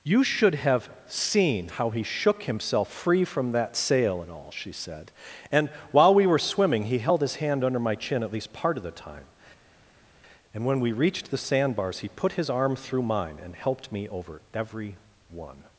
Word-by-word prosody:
"You 205 Hz, -, +4 dB
should 210 Hz, -, +4 dB
have 135 Hz, -5 st, +1 dB, 0.2 s
seen 140 Hz, -, +1 dB
how 115 Hz, +4 st, -2 dB
he 115 Hz, 0 st, -3 dB
shook 205 Hz, -, 0 dB
himself 110 Hz, -, -2 dB
free 180 Hz, +1 st, +2 dB
from 135 Hz, -8 st, -2 dB
that 120 Hz, -1 st, -1 dB
sail, 120 Hz, -7 st, +2 dB
and 85 Hz, 0 st, -14 dB
all," 75 Hz, -3 st, -15 dB
she -, -, -9 dB
said. 75 Hz, 0 st, -11 dB, 0.4 s
"And 150 Hz, 0 st, +3 dB, 0.2 s
while 150 Hz, +6 st, +9 dB
we 200 Hz, 0 st, +7 dB
were 165 Hz, -5 st, +5 dB
swimming 190 Hz, -, +2 dB
he 125 Hz, +4 st, -1 dB
held 165 Hz, +8 st, +2 dB
his 140 Hz, -2 st, 0 dB
hand 145 Hz, -4 st, -1 dB
under 130 Hz, -1 st, +1 dB
my 115 Hz, -3 st, 0 dB
chin 125 Hz, +2 st, -3 dB
at 110 Hz, -, -6 dB
least 110 Hz, -1 st, -7 dB
part 165 Hz, +9 st, -2 dB
of -, -, -8 dB
the 85 Hz, -, -8 dB
time. 75 Hz, -4 st, -16 dB, 1.3 s
And 110 Hz, +3 st, -7 dB
when 135 Hz, 0 st, +1 dB
we 120 Hz, -1 st, 0 dB
reached 160 Hz, -, 0 dB
the 135 Hz, -, -1 dB
sandbars 130 Hz, -10 st, -1 dB
he 105 Hz, -, -8 dB
put 190 Hz, -, -2 dB
his 170 Hz, -5 st, -3 dB
arm 135 Hz, 0 st, 0 dB
through 130 Hz, -1 st, -3 dB
mine 100 Hz, -9 st, -3 dB
and 90 Hz, 0 st, -14 dB
helped 130 Hz, +2 st, -4 dB
me 105 Hz, -1 st, -6 dB
over 85 Hz, -5 st, -11 dB
every 110 Hz, -3 st, -7 dB, 0.3 s
one." 80 Hz, -5 st, -16 dB
125 Hz, 200 wpm, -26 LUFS, 105-145 Hz, 1.3 s, while